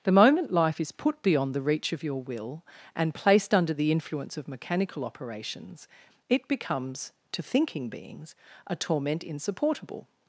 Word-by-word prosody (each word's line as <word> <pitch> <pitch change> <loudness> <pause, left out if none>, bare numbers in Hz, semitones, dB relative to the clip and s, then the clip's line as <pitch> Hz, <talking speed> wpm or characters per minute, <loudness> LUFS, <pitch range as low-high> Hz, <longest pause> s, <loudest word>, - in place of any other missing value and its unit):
The 195 - +2
moment 265 - +8
life 165 -2 +3
is 150 -4 -3
put 300 - -2
beyond 140 -8 +3
the 140 - -2
reach 150 +4 0
of 160 - -5
your 140 -4 -4
will, 125 +5 -8 0.3
and 160 -1 0
placed 200 +3 +5
under 170 -5 +5
the 150 0 +1
influence 155 -2 -3
of 150 -4 -9
mechanical 160 +2 -3
operations, 115 -2 -9 0.4
it 250 +2 +2
becomes, 135 - -3 0.2
to 170 - -2
thinking 160 - 0
beings, 155 - -13 0.3
a 175 -4 -4
torment 155 0 -1
insupportable. 195 - -4
160 Hz, 160 wpm, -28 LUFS, 140-195 Hz, 0.4 s, moment